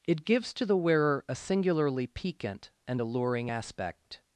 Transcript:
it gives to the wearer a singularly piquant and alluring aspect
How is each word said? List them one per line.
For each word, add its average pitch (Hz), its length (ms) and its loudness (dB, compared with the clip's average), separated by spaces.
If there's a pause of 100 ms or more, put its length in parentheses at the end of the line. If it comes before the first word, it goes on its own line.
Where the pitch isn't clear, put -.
it 165 180 0
gives 233 300 2
to 247 100 -2
the 196 120 2
wearer 151 500 4
a 131 80 -2
singularly 156 720 0
piquant - 640 -8 (160)
and 127 140 -2
alluring 123 500 0
aspect - 720 -8 (140)